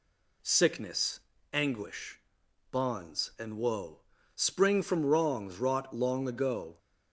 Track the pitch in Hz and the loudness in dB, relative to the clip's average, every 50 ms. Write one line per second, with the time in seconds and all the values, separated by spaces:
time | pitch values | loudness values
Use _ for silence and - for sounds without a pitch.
0 | _ _ _ _ _ _ _ _ _ - - - 175 160 - - 107 90 80 - | _ _ _ _ _ _ _ _ _ 0 4 6 6 4 4 0 -10 -6 -4 -4
1 | - - - - _ _ _ _ _ _ - 147 147 143 123 107 98 85 - - | -4 -4 -4 -10 _ _ _ _ _ _ -2 0 0 0 -2 -4 -6 -8 -10 -10
2 | - - - _ _ _ _ _ _ _ _ _ _ _ - 127 131 127 117 98 | -12 -12 -14 _ _ _ _ _ _ _ _ _ _ _ -2 0 0 0 -2 -4
3 | 85 80 76 - - - - - 113 110 107 107 117 120 110 104 92 82 78 - | -6 -6 -6 -6 -6 -6 -8 -10 -8 -8 -4 -2 0 0 0 -2 -6 -10 -12 -18
4 | _ _ _ _ _ _ _ - - - - - 190 196 202 196 180 - 190 165 | _ _ _ _ _ _ _ -4 -4 -2 4 4 4 6 6 2 2 2 0 2
5 | 151 139 151 165 165 151 135 113 101 98 90 95 120 131 131 131 135 - - 117 | 4 4 4 4 4 2 0 -2 -4 -8 -4 -2 0 0 0 0 -2 -6 -2 0
6 | 123 127 127 131 135 131 120 117 135 131 120 101 85 82 85 - _ _ _ _ | 0 0 2 0 -2 -4 -2 0 0 0 0 -2 -4 -8 -12 -18 _ _ _ _
7 | _ _ | _ _